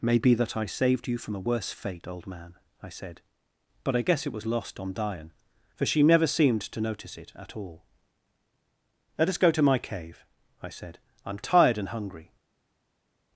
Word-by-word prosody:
"May 120 Hz, 0 st, +3 dB
be 125 Hz, +2 st, +5 dB
that 120 Hz, -1 st, -1 dB
I 110 Hz, -, -1 dB
saved 130 Hz, +4 st, 0 dB
you 120 Hz, -1 st, -1 dB
from 110 Hz, -3 st, -7 dB
a 95 Hz, +4 st, -5 dB
worse 120 Hz, -4 st, -1 dB
fate, 90 Hz, -4 st, -9 dB
old 90 Hz, 0 st, -10 dB
man," 85 Hz, -2 st, -13 dB, 0.3 s
I -, -, -12 dB
said, -, -, -12 dB, 0.6 s
but 130 Hz, -2 st, 0 dB
I -, -, +2 dB
guess 155 Hz, +2 st, +1 dB
it 140 Hz, -, -4 dB
was 110 Hz, -1 st, -8 dB
lost 115 Hz, +1 st, -4 dB
on 95 Hz, 0 st, -6 dB
Dian, 95 Hz, -6 st, -6 dB, 0.4 s
for -, -, -2 dB
she 150 Hz, -1 st, +4 dB
never 165 Hz, 0 st, +7 dB
seemed 140 Hz, -8 st, +3 dB
to 110 Hz, -, -7 dB
notice 110 Hz, -2 st, -5 dB
it -, -, -16 dB
at -, -, -15 dB
all. 90 Hz, -5 st, -10 dB, 1.3 s
"Let 160 Hz, -, +2 dB
us 185 Hz, -, 0 dB
go 175 Hz, -2 st, +6 dB
to 155 Hz, -1 st, 0 dB
my 135 Hz, -2 st, +6 dB
cave," 85 Hz, -8 st, -10 dB, 0.4 s
I -, -, -8 dB
said, -, -, -13 dB, 0.2 s
"I -, -, -7 dB
am 100 Hz, -, -7 dB
tired 150 Hz, -, +5 dB
and 100 Hz, -2 st, -4 dB
hungry." 100 Hz, -8 st, -9 dB
110 Hz, 200 wpm, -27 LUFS, 95-130 Hz, 1.3 s, never